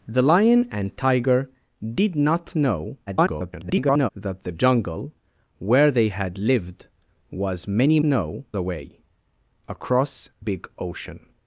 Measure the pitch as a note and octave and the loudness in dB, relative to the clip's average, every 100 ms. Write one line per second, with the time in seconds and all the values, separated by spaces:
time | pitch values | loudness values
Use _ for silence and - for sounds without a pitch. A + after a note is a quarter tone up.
0 | - A#2 C3 F3+ A3+ A#3+ A#3+ G#2 G2 - | 0 2 4 4 6 4 2 -2 -4 -2
1 | C3+ B2+ B2+ B2+ C#3 _ _ _ A2 A#2 | 0 2 2 2 0 _ _ _ -6 0
2 | G#3 D#3 D3 E3+ - D#3+ C#3+ E2+ F#2 C#3 | 0 2 2 0 -2 0 0 0 -6 -10
3 | - G2+ F3+ D#2 F2 E2 F2 - C3+ C#3+ | -4 0 0 0 -8 -8 -2 0 2 2
4 | A#2+ G2+ G2 F#2 F#2 E2 B2+ B2 G2 E2 | 0 -2 -8 -6 -8 0 2 2 0 -6
5 | D3 _ _ _ _ _ G2 B2+ D3 B2+ | -10 _ _ _ _ _ 0 4 4 4
6 | A2 F#2+ F#2+ F#2 G#2+ B2+ F2+ - - _ | 0 0 -6 -2 0 0 -2 -14 -20 _
7 | _ _ _ F2+ G2 F#2 - G2+ C#3 D#3 | _ _ _ -6 -4 -4 -2 0 2 2
8 | D3+ C3 D#2 G#2 - G2+ F2+ E2 D2 _ | 2 0 -2 -8 -8 -6 -4 -6 -10 _
9 | _ _ _ _ _ _ - - - B2+ | _ _ _ _ _ _ -14 -12 0 0
10 | C#3+ - - _ G#2+ F#2 - - F#2 F2 | 0 -6 -12 _ -6 -6 -8 -8 -8 -8
11 | - E2+ _ _ | -12 -14 _ _